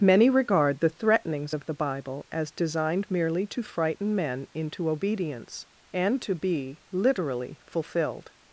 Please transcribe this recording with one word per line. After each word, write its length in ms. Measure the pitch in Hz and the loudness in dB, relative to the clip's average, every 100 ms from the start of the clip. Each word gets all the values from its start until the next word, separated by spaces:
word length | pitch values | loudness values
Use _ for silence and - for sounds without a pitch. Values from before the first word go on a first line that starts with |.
Many 280 | 190 190 247 | 8 8 8
regard 480 | 262 254 180 143 143 | 6 4 2 2 2
the 100 | 160 | 0
threatenings 640 | - 220 220 165 151 147 | 2 2 2 0 -4 -4
of 140 | 147 | -6
the 100 | - | -6
Bible 500 | 151 147 135 135 139 - | -4 -4 -4 -8 -10 -6
as 220 | 160 151 | -6 -6
designed 580 | - 165 160 156 180 202 | -2 -2 0 0 -2 -2
merely 340 | 180 165 170 208 | -2 0 0 -2
to 160 | - | -6
frighten 520 | 220 - 160 156 208 | -6 -2 -2 0 -2
men 320 | 208 151 127 139 | 0 -2 -4 -6
into 340 | 156 156 - 160 | -6 -6 -4 -2
obedience, 760 | 156 202 214 160 123 - - - _ _ | 0 -2 -2 -4 -6 -10 -16 -16 _ _
and 280 | 185 185 247 | -2 0 0
to 140 | - 175 | -2 -2
be 420 | 190 160 135 147 _ | 0 -2 -4 -12 _
literally 640 | 185 208 - 156 123 127 156 - | 0 2 2 -2 -4 -6 -12 -6
fulfilled. 640 | 170 151 175 147 117 - _ _ | -6 -2 -2 -2 -4 -14 _ _